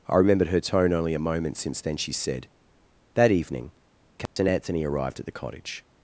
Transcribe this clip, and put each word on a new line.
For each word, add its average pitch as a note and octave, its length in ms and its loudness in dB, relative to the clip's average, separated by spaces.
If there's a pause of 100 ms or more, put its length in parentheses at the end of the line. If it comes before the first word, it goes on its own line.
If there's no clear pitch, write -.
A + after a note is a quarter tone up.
I - 80 0
remembered F#2 340 6
her F2+ 120 2
tone F2+ 320 2
only E2 200 0
a D#2 60 -2
moment D#2+ 380 -2
since - 240 -8
then D#2 160 -6
she - 140 -6
said: C2 360 -6 (640)
"That A#2 180 6
evening D2 400 -2 (460)
Captain - 300 -2
Anthony F2+ 380 0
arrived C#2+ 360 -4
at - 60 -12
the - 60 -10
cottage." - 520 -12 (200)